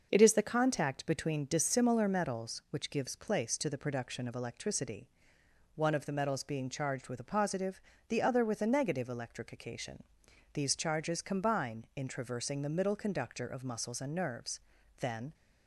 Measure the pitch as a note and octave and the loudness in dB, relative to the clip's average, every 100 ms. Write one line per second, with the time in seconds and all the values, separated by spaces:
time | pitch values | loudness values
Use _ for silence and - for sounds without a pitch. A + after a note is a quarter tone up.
0 | _ G3 G#3+ - - A#3+ C4 - D3 - | _ 10 10 8 2 2 2 4 0 -2
1 | - D#3+ E3 D3+ C#3 E3 - B3 A#3+ A#3 | -2 0 0 -2 2 2 4 4 4 4
2 | G3+ F#3+ D#3+ A#2 A2+ - _ D3 - C#3+ | 2 2 0 -4 -6 -10 _ -6 -2 -4
3 | C3+ - - G3 A2+ - D3+ C3+ D3 C3 | -4 -8 -2 0 0 -2 -2 -2 -2 -2
4 | A#2+ - B2 A#2+ B2 - G#3 G3+ C3 G#2 | -4 -6 -4 -4 -6 -4 -2 -2 -4 -8
5 | - _ _ _ _ _ _ - D#3 D3+ | -14 _ _ _ _ _ _ 0 2 2
6 | C#3+ C#3+ C#3+ C3+ - C#3+ C3 - D3 C3+ | 0 0 0 -2 -2 -4 -4 -2 -2 -2
7 | - B2+ - G#3 G3+ F#3+ F#3+ F#3 - - | -6 -10 -2 0 0 0 -4 -6 -20 -20
8 | _ A3+ - B3 A3 G#3 G#3+ C#4 A#3 C3+ | _ 2 4 4 2 2 2 2 2 0
9 | B2 A#2+ A#2 - A2+ - - A2+ - C3 | -2 -4 -6 -10 -12 -10 -10 -10 -10 -12
10 | - _ - - _ - C#3 - E3+ D#3 | -18 _ -20 -20 _ -2 0 0 0 0
11 | D3+ E3+ - G3 G#3+ G#3 B2+ A2 - - | 0 -4 -2 0 2 0 -2 -6 -10 -8
12 | C3 - A#2+ B2 - C#3+ C#3+ D#3+ F#3+ G#3 | -6 -6 -4 -4 -4 -4 -2 0 0 0
13 | G#3+ D#3+ A#2 - B2 B2 C3 A2+ - A#2+ | -2 -2 -4 -6 -6 -6 -6 -6 -6 -6
14 | C3+ E3 E3 A#2 - - _ _ _ - | -4 -2 -4 -4 -8 -10 _ _ _ -4
15 | C3 A2+ C3 - _ _ | -4 -4 -8 -12 _ _